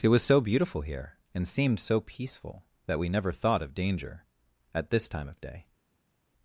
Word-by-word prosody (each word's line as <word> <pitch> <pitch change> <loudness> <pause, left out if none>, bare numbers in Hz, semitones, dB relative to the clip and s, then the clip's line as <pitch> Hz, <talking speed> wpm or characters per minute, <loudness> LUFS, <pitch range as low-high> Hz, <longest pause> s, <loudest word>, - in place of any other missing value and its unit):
It - - +7
was 120 +1 +7
so 140 +1 +7
beautiful 120 - 0
here, 70 -5 -10
and 90 0 -3
seemed 130 +2 +3
so 110 -1 +2
peaceful 125 -6 -11 0.2
that - - 0
we 85 +2 -2
never 95 +1 0
thought 110 +2 +1
of 70 -4 -10
danger, 95 -1 -4 0.5
at - - -3
this 115 -1 +3
time 75 -4 -7
of 85 - -19
day. - - -14
100 Hz, 185 wpm, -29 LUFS, 85-115 Hz, 0.5 s, It